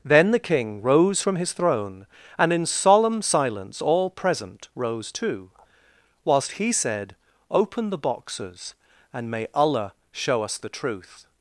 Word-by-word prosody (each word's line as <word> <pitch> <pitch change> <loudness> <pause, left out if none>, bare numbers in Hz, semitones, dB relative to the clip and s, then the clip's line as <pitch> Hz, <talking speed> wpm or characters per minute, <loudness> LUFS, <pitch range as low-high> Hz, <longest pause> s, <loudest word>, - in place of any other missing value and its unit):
Then 150 +8 +7
the 240 - +4
king 110 - -2
rose 165 - +5
from 195 -2 0
his 175 0 -2
throne, 100 - -2 0.3
and 170 0 +4
in 170 -1 0
solemn 215 +5 +5
silence 105 - -1
all 180 +4 +2
present 110 - -4
rose 115 -3 -5
too, 95 -1 -5 0.8
whilst 140 -3 +2
he 210 +4 -2
said: 100 - -1 0.3
"Open 210 +2 0
the 190 - -4
boxes, 90 - -7 0.4
and 120 -2 -8
may 110 -1 -5
Allah 145 -9 +1 0.2
show - - -1
us - - -4
the - - -11
truth." - - -9
150 Hz, 145 wpm, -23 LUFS, -, 0.8 s, Then